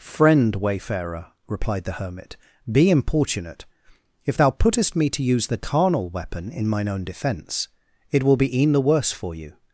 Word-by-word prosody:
"Friend 150 Hz, -9 st, +4 dB
wayfarer," 90 Hz, -4 st, -5 dB, 0.2 s
replied 105 Hz, -2 st, -5 dB
the 95 Hz, -, -7 dB
hermit, 95 Hz, -1 st, -11 dB, 0.3 s
"be 140 Hz, -, +5 dB
importunate; 140 Hz, -, -1 dB, 0.6 s
if -, -, -3 dB
thou 145 Hz, -3 st, +5 dB
puttest 225 Hz, -, +3 dB
me 155 Hz, -3 st, +1 dB
to 140 Hz, -, -2 dB
use 125 Hz, -3 st, +3 dB
the 120 Hz, -, -3 dB
carnal 165 Hz, -, 0 dB
weapon 90 Hz, +2 st, -10 dB
in 110 Hz, -1 st, -5 dB
mine 105 Hz, -1 st, -2 dB
own 100 Hz, -2 st, -5 dB
defence, -, -, -4 dB, 0.4 s
it 140 Hz, -2 st, +1 dB
will 135 Hz, -1 st, +5 dB
be 130 Hz, -1 st, 0 dB
e'en 150 Hz, +3 st, +3 dB
the 140 Hz, -1 st, +3 dB
worse 150 Hz, 0 st, +4 dB
for 85 Hz, -3 st, -8 dB
you." 80 Hz, -2 st, -15 dB
115 Hz, 175 wpm, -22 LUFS, 95-145 Hz, 0.6 s, be